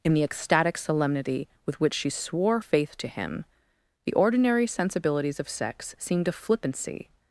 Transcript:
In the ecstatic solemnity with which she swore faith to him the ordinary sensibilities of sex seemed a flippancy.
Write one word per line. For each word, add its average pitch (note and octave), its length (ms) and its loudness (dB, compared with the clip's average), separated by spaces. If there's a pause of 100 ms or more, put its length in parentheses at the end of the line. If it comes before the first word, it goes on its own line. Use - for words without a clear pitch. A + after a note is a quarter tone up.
In D#3+ 100 4
the D3+ 100 4
ecstatic E3 540 2
solemnity C#3+ 680 0 (180)
with C#3+ 140 -4
which D#3 140 4
she - 160 -2
swore G3 500 0
faith D3 400 0
to - 80 -8
him E2+ 380 -8 (640)
the - 60 -2
ordinary A#3+ 540 4
sensibilities D3+ 760 -2
of - 80 -6
sex - 500 -8
seemed F3 300 -2
a E3+ 40 -2
flippancy. - 800 -4 (200)